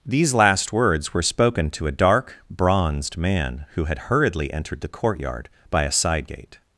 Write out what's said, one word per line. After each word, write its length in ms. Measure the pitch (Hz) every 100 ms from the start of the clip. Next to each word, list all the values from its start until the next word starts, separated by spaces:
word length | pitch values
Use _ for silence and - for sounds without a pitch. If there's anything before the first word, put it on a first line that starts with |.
These 280 | - 135 165
last 400 | 123 104 95 -
words 400 | 107 120 78 76
were 80 | 87
spoken 480 | - - 117 - 76
to 140 | -
a 60 | 76
dark, 460 | 71 92 113 - - _
bronzed 680 | 95 90 98 82 73 71 -
man 480 | 87 95 65 64 73
who 100 | -
had 140 | 78 80
hurriedly 520 | - 127 135 82 71
entered 300 | 76 85 82
the 60 | -
courtyard 600 | - 113 90 67 60 - _ _
by 140 | 82
a 80 | 71
side 360 | - 87 80
gate. 340 | - 71 - - _